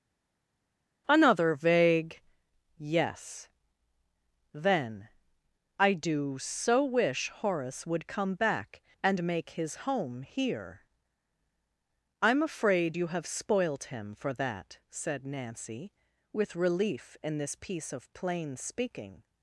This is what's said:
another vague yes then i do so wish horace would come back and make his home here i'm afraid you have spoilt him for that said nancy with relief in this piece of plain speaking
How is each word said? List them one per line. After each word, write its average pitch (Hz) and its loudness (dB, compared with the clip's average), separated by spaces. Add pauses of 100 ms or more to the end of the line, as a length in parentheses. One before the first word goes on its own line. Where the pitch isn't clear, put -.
(1080)
another 233 8
vague 165 4 (580)
yes 151 -2 (1040)
then 147 0 (680)
i 202 6
do 143 -2
so - 2
wish 240 0
horace 147 -4
would 165 -2
come 196 -2
back 175 -2 (220)
and 190 2
make 170 -2
his 160 -6
home 139 -4
here 131 -6 (1400)
i'm 247 2
afraid 180 0
you 175 -2
have 170 -6
spoilt 175 -2
him 104 -10
for 143 -4
that 117 -6 (100)
said 139 -8
nancy 127 -10 (400)
with 208 -2
relief 175 0
in 151 -2
this 143 -4
piece - -8
of 131 -12
plain 170 -4
speaking 120 -8 (180)